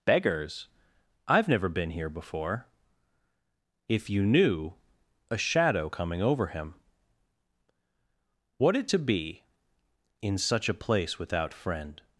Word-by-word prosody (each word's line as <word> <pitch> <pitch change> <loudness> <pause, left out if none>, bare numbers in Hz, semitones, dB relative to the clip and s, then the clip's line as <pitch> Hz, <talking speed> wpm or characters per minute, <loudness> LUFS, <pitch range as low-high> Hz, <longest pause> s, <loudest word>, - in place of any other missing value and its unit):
'Beggars?' 75 0 +2 0.6
'I've - - +6
never 95 - +3
been 85 -1 -3
here 80 -1 -6
before. 80 0 -6 1.2
If 110 -1 -1
you 100 -1 +1
knew' 95 - +4 0.6
a - - -2
shadow 165 - +3
coming 85 +3 -5
over 115 -2 +2
him 80 0 -9 1.8
'what - - +5
it 270 -2 -1
to 195 - +4
be 100 - -2 0.8
in 100 -2 -1
such 95 - +1
a - - +1
place - - -1
without - - -3
friend. 75 -4 -7
90 Hz, 120 wpm, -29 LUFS, 80-110 Hz, 1.8 s, I've